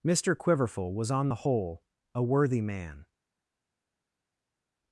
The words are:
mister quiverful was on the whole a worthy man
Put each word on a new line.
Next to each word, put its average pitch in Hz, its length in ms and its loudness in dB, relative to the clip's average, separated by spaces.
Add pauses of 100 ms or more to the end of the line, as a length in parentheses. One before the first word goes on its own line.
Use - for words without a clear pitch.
mister 175 300 2
quiverful 117 600 0
was 113 160 -2
on 139 180 0
the 123 160 -2
whole 101 420 -2 (300)
a 123 80 -4
worthy 127 400 2
man 87 460 -8 (1900)